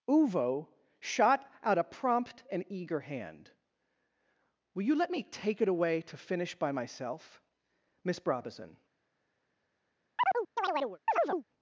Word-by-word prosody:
Uvo 175 - +4 0.3
shot 275 0 +4
out 205 -4 +4
a 170 - +5
prompt 245 +3 -1
and 185 -2 -2
eager 175 -6 -4
hand. 125 - -10 1.2
"Will 190 - -3
you 300 +8 +4
let 350 +3 +2
me 315 -10 -2
take 210 +3 -3
it 220 - +5
away 170 -3 +3
to 165 - -15
finish 175 -2 -3
by 140 - -1
myself, 125 -3 -7 0.6
Miss 180 -1 -1
Brabazon?" - - -4
185 Hz, 110 wpm, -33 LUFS, 165-240 Hz, 1.2 s, a